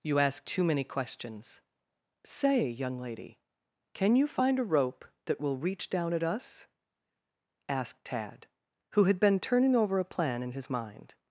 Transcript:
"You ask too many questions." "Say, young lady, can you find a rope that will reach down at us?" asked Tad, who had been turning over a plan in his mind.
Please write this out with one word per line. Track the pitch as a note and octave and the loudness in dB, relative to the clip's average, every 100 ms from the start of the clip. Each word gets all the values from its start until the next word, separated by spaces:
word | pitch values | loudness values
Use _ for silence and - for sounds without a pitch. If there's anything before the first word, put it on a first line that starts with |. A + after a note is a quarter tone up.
"You | D3+ C#3+ | 0 2
ask | C#3+ - | 2 0
too | - - | -6 0
many | F3 C#3+ | 2 0
questions." | C3+ C#3 B2+ - A#2 A2 - - _ _ _ _ _ _ | -2 -4 -6 -8 -10 -12 -16 -20 _ _ _ _ _ _
"Say, | - - C#4 C#4 C#3 | -16 -2 2 2 0
young | A#2+ B2+ B2+ | -2 -4 -4
lady, | B2 A2 - - _ _ _ _ _ | -6 -8 -12 -18 _ _ _ _ _
can | - G3 | 0 4
you | B3 C#4+ | 4 4
find | - C4 C4 | 2 2 2
a | |
rope | A3 D3+ B2+ - - _ | 2 2 2 -4 -20 _
that | - D3+ | -4 -2
will | D3 C3+ | 0 -2
reach | E3 F#3+ - | -2 -4 -2
down | F3+ E3+ | -2 0
at | E3+ | 0
us?" | E3 A3 - - - _ _ _ _ _ _ _ _ _ - | -2 -4 -8 -18 -18 _ _ _ _ _ _ _ _ _ -6
asked | C3+ B2 - | -4 -4 -10
Tad, | - A#2+ G#2 A#2+ - _ _ _ _ | -8 -6 -6 -12 -20 _ _ _ _
who | G#3 | 2
had | F#3 F#3 | 4 4
been | G#3 G3 | 4 2
turning | - B3 C4 | 2 2 4
over | B3+ G#3 F#3+ | 4 2 0
a | |
plan | F3+ - D3+ A#2+ | -2 -2 -2 -2
in | B2 | -4
his | B2+ B2+ | -6 -4
mind. | B2+ A2 G#2+ - - _ | -4 -4 -12 -20 -20 _